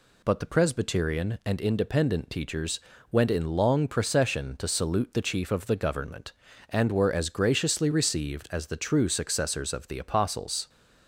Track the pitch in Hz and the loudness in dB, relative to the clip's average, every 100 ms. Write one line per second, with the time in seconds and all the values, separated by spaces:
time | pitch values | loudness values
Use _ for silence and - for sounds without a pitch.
0 | _ _ - 98 - 160 170 123 - 92 | _ _ 0 0 2 2 2 0 -2 0
1 | 80 78 98 113 - 95 107 110 - 143 | 0 0 -2 -4 -4 -2 0 0 0 2
2 | 151 87 - 87 76 80 80 - - - | 2 0 -2 -6 -4 -4 -4 -6 -10 -20
3 | _ 113 113 95 80 82 110 139 147 - | _ 2 4 2 2 2 4 4 2 -2
4 | 110 143 131 - 67 67 - - 82 92 | 2 2 2 0 -6 -6 -4 -2 0 0
5 | 123 - - 95 87 98 - 104 85 71 | 0 -2 -2 -4 -2 -4 -2 -2 0 -2
6 | 71 - - _ - - - 110 117 98 | -8 -12 -16 _ -20 -20 -4 0 2 4
7 | 98 85 82 - 101 135 160 - 151 156 | 2 2 -2 0 2 2 0 0 2 2
8 | - 82 73 71 - 85 76 82 - 151 | 0 -2 -4 -6 -6 -6 -6 -8 0 2
9 | 101 - 80 - 76 - 69 65 - 64 | 2 0 -2 -2 -2 -4 -4 -6 -8 -10
10 | - 107 101 - - - - _ _ _ | -2 0 0 -4 -6 -8 -8 _ _ _